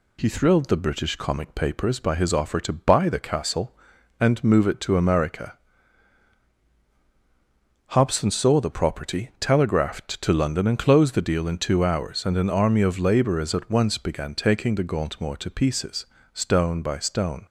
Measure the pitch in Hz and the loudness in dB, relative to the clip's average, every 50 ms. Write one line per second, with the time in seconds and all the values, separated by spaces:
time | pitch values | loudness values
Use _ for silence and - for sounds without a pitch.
0 | _ _ _ - - 110 - - 139 156 185 165 139 - 98 82 90 80 71 - | _ _ _ -4 -4 -4 -2 2 2 4 4 4 2 0 -2 0 0 -4 -2 -2
1 | - 78 - - - - 69 71 76 - - - 80 71 - - - 110 127 - | -6 -6 -6 -6 -4 -4 -4 -4 -6 -8 -6 -4 -4 -2 -2 -2 -2 -2 -2 -2
2 | - 92 78 80 92 85 85 76 76 - - 82 - - 80 80 _ - 92 135 | -2 -2 0 0 0 0 0 -2 -2 -2 -4 -6 -4 -6 -8 -2 _ 4 4 4
3 | 190 175 - - - - - 78 - - - 85 101 - _ _ _ - _ _ | 4 0 -4 -4 -6 -6 -6 -6 -4 -4 -4 -4 -6 -6 _ _ _ -20 _ _
4 | _ _ _ _ 120 117 120 - - 113 110 110 101 101 - - - - 98 90 | _ _ _ _ 2 2 2 2 4 4 6 6 4 2 0 -2 0 0 2 2
5 | 87 92 90 90 78 78 - - - - - _ _ _ _ _ _ _ _ _ | 4 4 2 2 0 -2 -6 -12 -16 -16 -16 _ _ _ _ _ _ _ _ _
6 | _ _ _ _ _ _ _ _ _ _ _ _ _ _ _ _ _ _ _ _ | _ _ _ _ _ _ _ _ _ _ _ _ _ _ _ _ _ _ _ _
7 | _ _ _ _ _ _ _ _ _ _ _ _ _ _ _ _ _ _ - 131 | _ _ _ _ _ _ _ _ _ _ _ _ _ _ _ _ _ _ 2 2
8 | 135 - - - - 104 - - - 127 143 151 120 82 - - 85 78 - - | 2 2 0 -2 -2 -2 -2 2 2 4 4 4 0 -2 -2 0 -2 -2 -2 -4
9 | 80 - - 87 117 - _ _ - - 135 147 143 107 98 82 71 73 - - | -10 -6 -6 -6 -8 -8 _ _ -2 0 2 2 2 2 2 0 0 0 -6 -14
10 | _ - - - - - 87 78 76 76 76 87 95 110 117 - - 135 135 156 | _ -12 -12 -4 0 2 2 2 2 0 0 0 0 0 0 0 4 4 6 6
11 | 156 135 - - 85 - 80 82 82 82 85 87 - - 98 90 90 90 82 78 | 6 4 0 -2 -2 0 -2 -2 -2 -2 -4 -4 0 0 2 2 2 2 0 -2
12 | 62 - - - - 95 90 92 92 98 - 95 104 110 110 107 101 95 87 92 | -4 -6 -10 -6 -4 -2 0 0 0 0 2 2 2 2 4 4 2 2 0 0
13 | 90 90 104 123 123 117 87 80 78 76 - 90 - - 104 117 113 107 - - | 0 2 2 2 2 2 0 -2 -2 -2 -4 -4 -4 0 0 0 0 0 -2 -4
14 | _ 85 78 - 71 73 73 - - 110 107 - - 123 107 98 90 85 90 78 | _ -8 -8 -6 -10 -8 -10 -2 0 0 0 2 0 -2 -2 -2 -2 -4 -4 -4
15 | 78 73 - - 85 76 71 - - 90 - - 131 135 123 - - - - - | -4 -6 -6 -8 -8 -8 -8 -8 -10 -12 -4 -2 -2 -2 -2 -4 -10 -8 -12 -12
16 | - _ _ _ _ _ _ - - _ 98 90 87 85 85 85 76 76 73 69 | -12 _ _ _ _ _ _ -12 -2 _ 2 2 2 2 -2 -4 -4 -6 -6 -6
17 | - - - 113 95 87 69 65 104 _ | -8 -6 -4 -4 -4 -4 -6 -10 -14 _